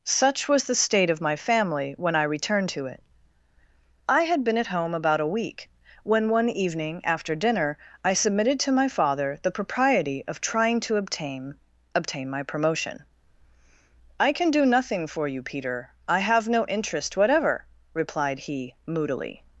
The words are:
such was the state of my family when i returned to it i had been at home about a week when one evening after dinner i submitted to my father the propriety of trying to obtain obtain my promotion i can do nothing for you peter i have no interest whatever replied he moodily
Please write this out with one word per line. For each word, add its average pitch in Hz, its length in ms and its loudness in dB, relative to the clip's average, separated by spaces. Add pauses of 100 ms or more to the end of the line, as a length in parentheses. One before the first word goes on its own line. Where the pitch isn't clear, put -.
such - 460 0
was 285 140 4
the 254 100 -4
state 190 380 2
of 156 100 -2
my 151 140 -2
family 156 600 0
when 165 200 -2
i 151 80 4
returned 165 460 -2
to 135 180 -6
it 127 160 -14 (1040)
i 294 140 6
had 320 200 2
been 226 140 2
at 233 160 -2
home 170 220 0
about 156 260 2
a 151 80 0
week - 400 -6 (320)
when 220 260 2
one 226 220 2
evening 160 540 0
after 160 320 0
dinner 165 420 2 (260)
i 190 120 2
submitted 214 460 2
to 277 100 0
my 262 160 4
father 143 560 0
the 185 100 0
propriety 196 760 0
of - 140 -8
trying 226 380 0 (100)
to 220 60 2
obtain 139 580 -6 (400)
obtain 139 380 -4
my 135 100 -4
promotion 156 640 -4 (1120)
i 262 140 4
can 349 160 2
do 294 160 4
nothing 240 400 2
for 151 220 -4
you 131 160 -6
peter 127 500 -8 (140)
i 180 140 2
have 220 260 2
no 226 180 0
interest 196 500 -4
whatever 214 520 2 (260)
replied 147 460 -2
he 131 340 -8 (140)
moodily 147 580 -6 (160)